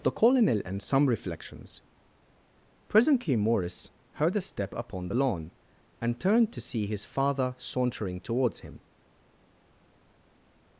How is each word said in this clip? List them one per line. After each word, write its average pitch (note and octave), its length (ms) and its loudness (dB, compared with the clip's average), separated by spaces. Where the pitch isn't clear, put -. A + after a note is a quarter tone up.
THE - 80 2
COLONEL G#3+ 540 4
AND G2 160 -4
SOME C#3+ 240 2
REFLECTIONS E2+ 760 -4
Presently A#3+ 480 4
Morris G#2 560 0
heard F3 220 0
a G3+ 60 0
step - 320 -6
upon F2+ 360 -6
the F#2 80 -4
lawn, G#2 360 -2
and A#2+ 200 -2
turned A3 340 2
to A2+ 80 -8
see A2 240 -2
his G2+ 180 -4
father C3+ 540 -2
sauntering G#2+ 640 -2
towards A#2+ 380 -2
him. D2 220 -14